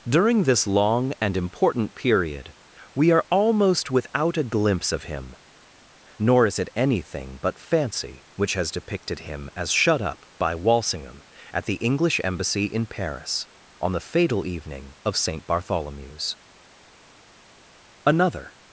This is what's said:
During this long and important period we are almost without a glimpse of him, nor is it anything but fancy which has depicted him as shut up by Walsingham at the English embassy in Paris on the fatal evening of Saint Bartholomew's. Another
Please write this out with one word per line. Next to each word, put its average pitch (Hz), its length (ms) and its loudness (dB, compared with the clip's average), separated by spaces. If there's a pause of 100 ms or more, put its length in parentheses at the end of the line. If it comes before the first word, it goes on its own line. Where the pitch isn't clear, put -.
During 196 360 4
this 131 220 2
long 107 560 2
and 98 160 0
important 104 560 0
period 85 600 0 (400)
we 160 160 4
are 165 180 4
almost 202 640 2
without 139 440 0
a 160 80 0
glimpse 104 480 2
of 78 120 -4
him, 65 320 -10 (840)
nor 120 300 6
is 98 100 -2
it 90 180 -2
anything 78 640 -2
but - 200 -2
fancy 110 680 -4 (100)
which 98 200 -2
has 87 160 -2
depicted - 480 -8
him 71 360 -10
as 87 160 -4
shut 156 300 2
up 80 240 -6 (140)
by 85 160 0
Walsingham 82 680 0 (280)
at 87 120 -4
the 101 100 -2
English 139 480 0
embassy 92 420 -2
in 113 220 -2
Paris - 600 -6 (340)
on 92 100 0
the 87 160 -4
fatal 131 400 0
evening 73 480 -10 (100)
of 104 120 -2
Saint 80 300 -4
Bartholomew's. 76 920 -4 (1700)
Another 151 520 0 (140)